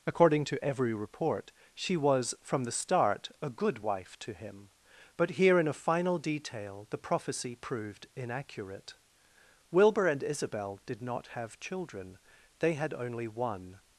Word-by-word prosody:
According 160 Hz, -2 st, +6 dB
to -, -, -3 dB
every 130 Hz, -5 st, 0 dB
report, 105 Hz, 0 st, -3 dB, 0.2 s
she 185 Hz, -, -1 dB
was 135 Hz, -6 st, +3 dB
from 150 Hz, -5 st, -1 dB
the 120 Hz, -, -5 dB
start 115 Hz, -, +2 dB
"a 150 Hz, -2 st, -4 dB
good 205 Hz, -, -2 dB
wife 100 Hz, -4 st, -4 dB
to 120 Hz, -, -8 dB
him," 100 Hz, -2 st, -15 dB, 0.5 s
but 170 Hz, +1 st, +2 dB
here 185 Hz, 0 st, +7 dB
in 160 Hz, -, +3 dB
a 145 Hz, -, 0 dB
final 175 Hz, +2 st, +1 dB
detail 105 Hz, -11 st, -6 dB
the -, -, -5 dB
prophecy 140 Hz, -7 st, -3 dB
proved 110 Hz, -5 st, -8 dB
inaccurate. 120 Hz, -6 st, -9 dB, 0.8 s
Wilbur 205 Hz, +1 st, +7 dB
and 140 Hz, -, +1 dB
Isabel 100 Hz, -9 st, -4 dB
did 125 Hz, -3 st, -8 dB
not 125 Hz, 0 st, -6 dB
have 115 Hz, -2 st, -9 dB
children; 100 Hz, -, -9 dB, 0.4 s
they 165 Hz, +1 st, +3 dB
had 155 Hz, 0 st, -3 dB
only 120 Hz, -1 st, -6 dB
one. 105 Hz, -5 st, -6 dB
125 Hz, 150 wpm, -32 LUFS, 105-160 Hz, 0.8 s, here